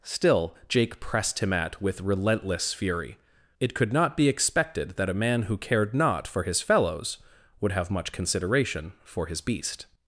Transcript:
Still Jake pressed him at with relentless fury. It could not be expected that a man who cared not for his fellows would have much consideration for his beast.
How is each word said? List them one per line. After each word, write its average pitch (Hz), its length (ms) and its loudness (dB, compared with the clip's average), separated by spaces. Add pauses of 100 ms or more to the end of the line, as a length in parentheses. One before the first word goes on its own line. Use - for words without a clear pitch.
Still 98 520 2 (140)
Jake 117 300 2
pressed - 400 -2
him 98 140 2
at 82 280 -2
with 95 200 0
relentless 98 720 0
fury. 85 460 -4 (400)
It 127 160 -2
could 113 180 0
not 156 220 2
be 143 140 4
expected 131 640 0
that 95 180 -2
a 92 40 -2
man 117 300 2
who 101 140 -2
cared 107 360 0
not 131 340 0
for - 160 -4
his 90 180 -2
fellows 95 560 0 (440)
would 98 120 0
have 92 180 -2
much 92 220 -2
consideration 90 800 -2 (100)
for - 240 -4
his 85 140 -6
beast. - 460 -4 (220)